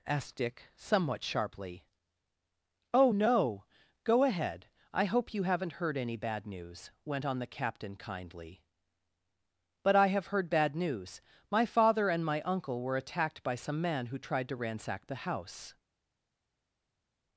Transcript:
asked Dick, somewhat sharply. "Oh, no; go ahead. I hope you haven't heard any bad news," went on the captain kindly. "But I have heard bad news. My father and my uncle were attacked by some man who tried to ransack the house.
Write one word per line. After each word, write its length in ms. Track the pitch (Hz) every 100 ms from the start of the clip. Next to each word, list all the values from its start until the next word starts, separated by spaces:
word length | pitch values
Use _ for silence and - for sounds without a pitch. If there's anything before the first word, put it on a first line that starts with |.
| -
asked 280 | 143 -
Dick, 280 | - 120 - -
somewhat 460 | _ - 202 156 107
sharply. 680 | - 127 104 - 95 90 _ _ _ _ _ _ _ _ _ _ _
"Oh, 200 | 254 269
no; 560 | 202 214 240 135 101 _ _ _ _
go 180 | - 240
ahead. 460 | 269 180 120 85 - _ _
I 140 | 165 196
hope 280 | 233 233
you 80 | 214
haven't 400 | 185 180 180 -
heard 140 | 170 135
any 180 | 120
bad 320 | 113 113 107 104
news," 460 | 92 87 87 - _
went 200 | - 139
on 160 | 139 127
the 60 | 123
captain 500 | - 123 - 101 98
kindly. 680 | - 92 90 87 82 92 _ _ _ _ _ _ _ _ _ _ _ _
"But 140 | 196 196
I 100 | 196
have 200 | 196 -
heard 220 | 202 175
bad 280 | 160 151 151
news. 440 | 175 113 90 - _ - _
My 160 | 208 240
father 420 | - 220 214 202
and 160 | 170
my 160 | 165 151
uncle 380 | - 185 - 123
were 160 | 127 131
attacked 460 | - 175 156 -
by 140 | 135 123
some 240 | - 147
man 260 | 175 143 120
who 120 | 131
tried 280 | - 139 127
to 60 | 127
ransack 520 | 117 110 - 98 -
the 180 | 127 185
house. 480 | 131 87 - - - _ _ _ _ _ _ _ _ _ _ _ _ _ _ _